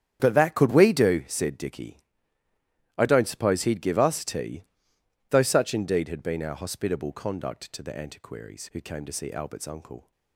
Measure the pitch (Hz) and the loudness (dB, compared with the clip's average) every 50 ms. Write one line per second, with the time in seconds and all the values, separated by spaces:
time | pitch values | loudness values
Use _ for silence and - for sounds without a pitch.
0 | _ _ _ _ 127 123 107 147 156 156 _ - 143 120 117 151 190 226 196 143 | _ _ _ _ 2 4 6 4 4 4 _ 2 2 6 8 6 6 8 6 4
1 | 120 95 90 78 69 - - - 90 76 69 - 71 69 - - 60 57 - _ | 4 4 4 2 -2 -6 -6 -4 -4 -4 -4 -6 -10 -10 -10 -10 -14 -14 -14 _
2 | _ _ _ _ _ _ _ _ _ _ _ _ _ _ _ _ _ _ _ - | _ _ _ _ _ _ _ _ _ _ _ _ _ _ _ _ _ _ _ 0
3 | 113 131 147 131 113 - - _ 117 104 95 90 - 117 117 92 - 95 85 101 | 2 4 4 4 4 0 -4 _ 2 2 2 2 0 -2 -2 -2 -2 -2 2 2
4 | 131 160 156 - - - - 78 60 57 64 80 _ _ _ _ _ _ _ _ | 2 2 0 -4 -8 -6 -6 -6 -6 -6 -10 -14 _ _ _ _ _ _ _ _
5 | _ _ _ _ _ _ - 135 131 - - 147 127 - - 110 101 85 95 87 | _ _ _ _ _ _ 4 4 4 6 2 2 2 2 -2 -4 0 2 0 0
6 | 82 78 85 76 - 87 82 82 80 78 71 - 92 90 - - - 98 87 71 | 0 -2 -8 -6 -4 -4 -4 -4 -4 -6 -8 -10 -10 -10 -8 -6 -4 -4 -4 -4
7 | 73 73 - - - 107 95 90 - 65 - _ - - - - 69 - - - | -4 -8 -8 -6 -8 -8 -6 -6 -8 -8 -10 _ -16 -16 -16 -14 -12 -10 -10 -10
8 | 76 73 - _ - - - 57 55 52 52 - - - _ 85 _ - 85 76 | -12 -12 -14 _ -16 -14 -14 -14 -14 -16 -16 -18 -18 -12 _ -12 _ -8 -10 -10
9 | 73 71 - - 73 69 - 69 76 73 - - - 76 78 80 - - 60 60 | -10 -10 -10 -10 -10 -8 -8 -8 -8 -8 -10 -12 -12 -12 -12 -14 -14 -16 -18 -18
10 | _ _ _ _ _ _ _ | _ _ _ _ _ _ _